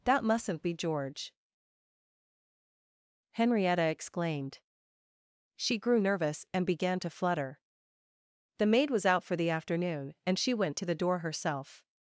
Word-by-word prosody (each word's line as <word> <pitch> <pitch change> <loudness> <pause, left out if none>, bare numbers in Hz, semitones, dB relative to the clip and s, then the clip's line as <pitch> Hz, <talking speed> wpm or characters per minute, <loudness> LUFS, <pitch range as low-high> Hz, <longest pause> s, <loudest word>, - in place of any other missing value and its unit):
"That 260 0 +4
mustn't 220 -7 0
be 175 0 -1
George," 150 -5 -4 2.0
Henrietta 200 -7 +3
exclaimed. 160 -3 -3 1.0
She 240 -3 +1
grew 235 +2 +3
nervous 185 -7 0
and 185 -1 +1
began 185 +1 0
to 170 - -5
flutter. 150 -6 -2 1.0
The 210 - +3
maid 255 +7 +5
was 220 -5 0
out 180 -2 +5
for 180 - -2
the 170 0 +1
afternoon 160 -3 -2
and 185 0 +2
she 255 +2 +2
went 190 -10 0
to 195 - -3
the 170 -1 0
door 180 +2 +1
herself. 155 -4 -5
180 Hz, 135 wpm, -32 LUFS, 160-200 Hz, 2.0 s, maid